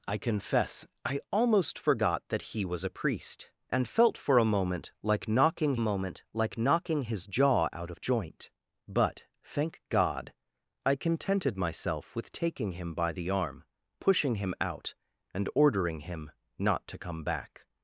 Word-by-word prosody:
I 100 +1 -1
confess 105 -1 0 0.2
I 140 +2 0
almost 210 -4 +3
forgot - - +2
that - - -1
he 105 -3 -1
was 90 -1 -2
a 95 - -1
priest, - - -2 0.2
and 130 -1 +1
felt 230 - +5
for 135 -3 +3
a 115 - +7
moment 95 -5 0
like 105 +1 0
knocking 140 +5 +4
moment 100 -5 -1
like 110 +1 -1
knocking 150 +5 +2
his 110 -6 -3
jaw 125 -5 +4
out 85 0 -7
of 85 - -11
joint; 115 -10 -2 0.4
but, - - +1 0.2
thank 155 +3 -3
God, - - +1 0.5
I 135 +1 +5
contented 165 - 0
myself 85 -4 -2
with - - -5
taking 135 - -2
him 85 -1 -6
by 85 0 0
the 90 0 -5
arm, 95 -4 -2 0.3
pushing 150 -10 +4
him 95 -3 -2
out, - - -3 0.4
and 95 +1 -2
ordering 95 - +4
him 80 -2 -8 0.3
not - - +1
to - - -4
come 80 -2 -7
back." - - -5
110 Hz, 160 wpm, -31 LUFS, 90-140 Hz, 0.5 s, a